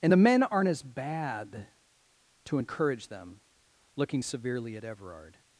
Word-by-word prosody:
And 165 +2 +6
the 185 - +9
men 245 +6 +8
aren't 195 -6 +2
as 165 -5 -2
bad 130 -7 -7 0.8
to 145 - -1
encourage 130 -2 -2
them," 95 -1 -16 0.5
looking 140 -2 -2
severely 125 -3 -5
at 110 - -13
Everard. 90 -8 -14
125 Hz, 140 wpm, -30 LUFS, 105-155 Hz, 0.8 s, the